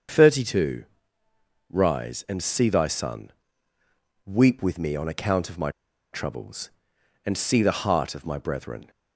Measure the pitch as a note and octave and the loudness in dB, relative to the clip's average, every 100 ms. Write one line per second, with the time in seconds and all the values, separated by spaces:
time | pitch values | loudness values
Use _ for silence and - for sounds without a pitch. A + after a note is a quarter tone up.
0 | - - D3+ C3+ A#2 G2 D2+ B1 - _ | -2 8 8 6 -2 0 -2 -4 -14 _
1 | _ _ _ _ _ _ _ F2 F#2 C2+ | _ _ _ _ _ _ _ 2 2 2
2 | A#1 A#1+ - F#2+ - - A#2 F#2 D#2 - | -6 -12 -8 -8 -6 0 2 2 0 -4
3 | C#2+ A1 G#1+ _ _ _ _ _ _ _ | -8 -10 -16 _ _ _ _ _ _ _
4 | _ _ - G2+ C3 B2 F#2+ F2 D#2+ D2 | _ _ -4 4 4 4 -2 -2 -4 -4
5 | D#2+ D#2 G#2 F#2+ E2+ E2+ D2 - _ _ | -4 -4 0 0 -2 -6 -6 -6 _ _
6 | _ - D2 A#1 G1+ - - _ _ _ | _ -8 -8 -8 -14 -16 -16 _ _ _
7 | _ _ G#2 F#2+ - B2 G2+ - G2+ E2+ | _ _ -6 -4 0 2 2 0 0 0
8 | C2 C#2+ D#2+ D2 - C#2 - A1+ - _ | 0 -8 -8 -6 -4 -6 -8 -14 -14 _
9 | _ | _